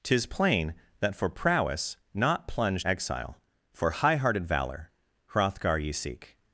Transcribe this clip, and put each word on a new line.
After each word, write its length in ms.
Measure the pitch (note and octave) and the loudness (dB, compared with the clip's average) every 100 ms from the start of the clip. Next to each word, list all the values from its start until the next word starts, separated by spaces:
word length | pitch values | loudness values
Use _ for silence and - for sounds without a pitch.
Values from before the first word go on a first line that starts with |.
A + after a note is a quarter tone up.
'Tis 220 | - B2+ | 2 0
plain 480 | - - F#3+ G2+ D#2 E2 _ _ | 0 0 2 2 0 -6 _ _
that 160 | G#2 | -2
for 140 | G2+ F#2 | 0 -4
prowess, 680 | - E3+ F3 D#2 C2+ - - _ | 0 2 2 0 -2 -6 -10 _
not 340 | G2 C3 E3+ - | 0 0 0 -4
plunged 400 | - G#2+ F#2 F#2 | -2 0 0 0
exile, 520 | F#2 - B1 - - _ _ _ | -2 -2 -6 -6 -14 _ _ _
for 180 | - E2 | -2 -2
high 260 | - D3 D#3+ | 2 2 4
hearted 300 | C3 G#2 E2+ | 2 0 -2
valor, 440 | D2 C2 C#2 D#2+ _ _ _ _ | -2 -2 -8 -14 _ _ _ _
Hrothgar 500 | G#2+ G2 - F#2 D#2 | 0 0 0 0 0
ye 140 | D2+ | 0
seek!" 440 | D2+ C#2+ A#1+ - _ _ | -4 -8 -10 -18 _ _